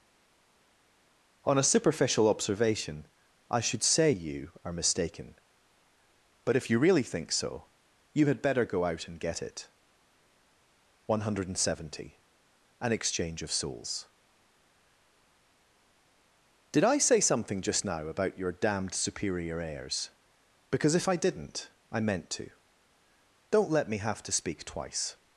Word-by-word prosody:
On 140 -1 +5
a 135 - +6
superficial 155 - +4
observation 105 -10 0 0.4
I 120 - +2
should 115 0 -1
say 160 -2 +7
you 80 - -4
are 85 - -8
mistaken. 85 -1 -1 1.0
But - - +2
if - - +1
you 115 0 +4
really - - +6
think - - -6
so, - - -2 0.4
you 150 +1 +4
had 140 - +1
better 135 -5 +2
go 90 - -1
out 85 -1 -4
and 85 -1 -14
get 85 +1 -5
it." - - -11 1.4
One 110 -1 0
hundred 95 -3 -3
seventy 80 -3 -3 0.6
AN - - -1
EXCHANGE 80 -2 -1
OF - - -10
SOULS'' - - -3 2.6
Did 150 - +5
I 265 +6 +5
say 285 -5 +7
something 105 - +2
just - - +1
now 80 -1 -5
about 95 +3 -3
your 90 -1 -3
damned 95 -1 -2
superior 85 -4 -2
airs? 75 -6 -5 0.6
because 150 +5 +3
if 180 +2 +2
I 185 - +3
didn't, 170 - -3 0.2
I 115 - -2
meant 105 -7 -2
to. - - -6 1.0
Don't 215 -4 +4
let 155 -2 +1
me 110 - -2
have 105 -1 -5
to - - -10
speak - - -1
twice. - - -5
105 Hz, 130 wpm, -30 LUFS, 85-140 Hz, 2.6 s, say